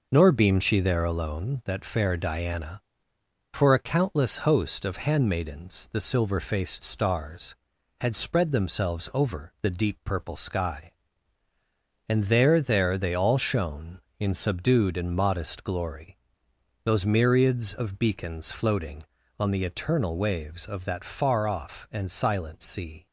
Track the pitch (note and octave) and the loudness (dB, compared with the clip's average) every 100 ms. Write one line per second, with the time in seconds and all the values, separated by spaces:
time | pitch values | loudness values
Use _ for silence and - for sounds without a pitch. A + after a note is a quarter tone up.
0 | _ C3+ F#3 A#2+ G#2 F#2+ - G#2 F#2 E2+ | _ 6 8 8 6 6 4 2 2 2
1 | E2+ E2+ D#2 D#2+ G2+ C#3 - F#2+ - A2+ | 0 -2 -2 -4 -4 -6 -4 -6 -4 -2
2 | G2 F2 F2 E2 E2+ E2+ D#2 F#2 _ _ | 0 0 -2 -2 -4 -4 -8 -14 _ _
3 | _ _ _ _ _ - C#3+ C3 - E3+ | _ _ _ _ _ 2 4 4 2 0
4 | F#3+ - B2+ - - C#3+ E2 - G2+ F2+ | 0 0 0 0 2 2 2 -4 -6 -4
5 | - D3+ A#2 E2+ D#2 D2 F2+ - - A2 | 0 2 2 0 -4 -10 -8 -8 -4 -2
6 | - B2+ A2 F#2+ - G2+ F2+ - - - | 0 2 2 -2 -2 -2 -2 -6 -8 -2
7 | G2+ F2 D2+ F2 - - _ _ _ _ | -2 -2 -6 -12 -14 -16 _ _ _ _
8 | A#2+ A2+ - E3+ F3 B2+ F#2+ - F#2 E2+ | 0 0 2 0 2 0 0 -2 -2 -4
9 | - C3 C#3 D#2+ D#2+ _ G#2 F2 G#2+ - | -4 -2 -2 -2 -12 _ -4 0 -2 -2
10 | - F#2+ - D#2 - G2 F2+ D2+ - _ | -4 -4 -4 -6 -4 -2 -2 -4 -14 _
11 | _ _ _ _ _ _ _ _ _ _ | _ _ _ _ _ _ _ _ _ _
12 | - A2 G2 A#2 C3+ E3 C#3 G#2 F#2 F#2+ | -2 0 2 4 6 4 4 2 2 0
13 | F#2+ F2 G2 C3 - B2 E2+ D2 E2 F#2 | 0 2 2 2 0 0 -2 -4 -12 -14
14 | _ _ G2+ F#2 A2 F#2 B2+ B2 G2 F2 | _ _ -2 0 0 0 2 4 2 0
15 | F2 F2 G2 F2 D#2+ - - F2+ E2+ C#2 | -2 0 0 0 -6 -8 -4 -2 -4 -8
16 | - _ _ _ _ _ _ _ - A2 | -16 _ _ _ _ _ _ _ 0 2
17 | G2 A2 B2 B2+ C3 B2 A2 - A2+ G2 | 4 4 6 6 4 2 -4 -4 -6 0
18 | A#2 G2 F2 D#2+ - - A2+ G#2 D#2 D2 | -2 0 -8 -6 -6 -2 0 0 -4 -12
19 | - _ _ _ G#2 G2 F2+ - - E3 | -18 _ _ _ -2 0 -2 -4 -2 0
20 | F#2 E2+ G#2+ E2+ D2+ E2 - G2+ F#2 F2 | 0 0 -2 -2 -6 -12 -8 -8 -6 -8
21 | - - C#3 A#2 G#2+ F#2 D2 - - A2 | -8 -2 0 0 0 -4 -8 -16 -10 -6
22 | F#2 - A#2+ G2+ D#2+ D#2+ - - E2 D#2 | -2 0 0 -2 -4 -10 -8 -6 -8 -14
23 | _ | _